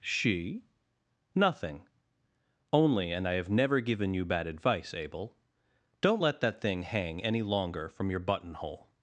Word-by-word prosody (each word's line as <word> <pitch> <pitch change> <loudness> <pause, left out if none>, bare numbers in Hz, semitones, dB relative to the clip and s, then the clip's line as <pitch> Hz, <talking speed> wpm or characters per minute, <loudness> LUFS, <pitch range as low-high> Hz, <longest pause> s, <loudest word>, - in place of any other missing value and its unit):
"She? 140 - 0 0.7
Nothing. 160 - +1 0.9
Only 140 - +5
and 90 +1 -2
I 90 - 0
have 90 +1 -2
never 135 +6 +4
given 110 -5 -1
you 90 -1 -1
bad 85 -1 -1
advice, 80 0 -1
Abel - - -8 0.6
don't 205 0 +4
let 150 -3 +2
that 115 -3 0
thing 95 -5 -1
hang 90 -4 -3
any 115 +1 +1
longer 95 -6 -2
from 95 - -5
your 95 -1 -2
buttonhole. 90 -4 -5
95 Hz, 145 wpm, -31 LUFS, 90-120 Hz, 0.9 s, Only